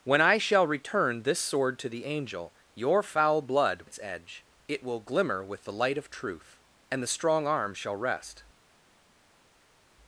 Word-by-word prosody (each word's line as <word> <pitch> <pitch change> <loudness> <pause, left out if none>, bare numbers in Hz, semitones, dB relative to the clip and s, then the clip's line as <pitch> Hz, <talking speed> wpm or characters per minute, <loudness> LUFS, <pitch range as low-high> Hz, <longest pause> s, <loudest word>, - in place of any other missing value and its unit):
When 140 +3 +5
I 205 +7 +8
shall 195 -2 +5
return 130 -6 0
this 170 - +1
sword 130 -3 +1
to - - -5
the 120 +1 -10
angel, 135 - -6 0.2
your 205 - +2
foul 155 -5 +3
blood 130 - +1
its 75 - -15
edge. - - -11 0.2
It 145 - -3
will 120 -3 -6
glimmer 105 - 0
with 100 +1 -12
the - - -8
light 125 +7 0
of 150 - -8
truth, - - -10 0.3
and 130 -1 -2
the - - -6
strong 155 +2 +2
arm 145 -10 0
shall 100 +1 -6
rest. - - -4
135 Hz, 165 wpm, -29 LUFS, 115-155 Hz, 0.3 s, I